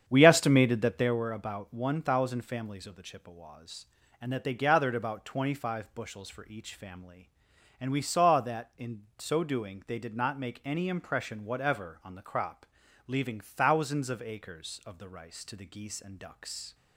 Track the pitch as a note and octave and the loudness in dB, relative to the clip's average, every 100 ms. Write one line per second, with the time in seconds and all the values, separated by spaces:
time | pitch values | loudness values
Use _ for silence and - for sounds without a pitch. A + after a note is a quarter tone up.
0 | _ C3 D#3+ D#3+ D3+ C3+ B2+ A#2+ A#2 - | _ 10 12 10 6 6 6 4 0 2
1 | B2 A#2 A2+ A2 G#2+ G2+ G2+ A#2 C3 D#3 | 0 0 -2 -6 -6 -8 -10 -6 -2 -2
2 | D3 C3 B2+ B2 - A#2+ A2 G2 G2+ F#2 | 2 2 2 -4 -6 -8 -8 -10 -14 -16
3 | F#2 G2 - F2 D#2 D2+ E2 - - _ | -16 -16 -18 -18 -18 -18 -16 -18 -18 _
4 | _ _ A#2+ C3 C#3+ A#2+ C#3 D#3+ C3+ A#2 | _ _ -4 -2 -2 0 4 6 4 0
5 | A2+ A2 - C3+ C3+ C#3 A#2 A2+ G#2 - | -4 -8 -8 -4 -2 -2 -4 -6 -8 -12
6 | G#2 G2+ F#2+ - - A2 - - G2+ F2+ | -12 -12 -14 -16 -16 -14 -14 -16 -14 -14
7 | F2+ F2 F#2 _ _ _ _ _ C3 C#3+ | -16 -20 -20 _ _ _ _ _ -2 -2
8 | C3+ F3 F3 C#3+ A#2+ A2+ - _ A#2+ A2 | 0 6 6 6 2 -8 -10 _ -10 -10
9 | G#2 - - D#3 D#3+ C3 G2+ F#2+ - A#2 | -14 -14 -2 -2 0 -2 -4 -12 -8 -8
10 | A#2 A2 B2+ C#3 B2+ - C#3 D#3 F#3 F3+ | -6 -2 -2 -2 -8 -8 -4 -2 -2 -4
11 | - C3 - G#2+ G#2 B2+ C#3+ A#2 F2 E2 | -2 -4 -4 -10 -6 -2 0 -2 -4 -14
12 | - F#2 - B2 F#2 D#2 - _ _ _ | -16 -16 -4 -2 -2 -6 -20 _ _ _
13 | - C3 B2+ A2 - - C3+ D#3+ C#3 C#3+ | -4 -4 -2 -8 -12 2 4 4 2 -2
14 | B2+ A#2 A2+ A2 - D#2+ - - - F2 | -2 -6 -6 -10 -12 -14 -14 -14 -16 -16
15 | F#2+ F2+ E2 - - G2 F#2+ G#2 G#2 - | -14 -14 -16 -16 -14 -14 -14 -12 -10 -12
16 | G2+ F#2+ F#2 - - - - - _ | -12 -14 -16 -14 -14 -12 -12 -18 _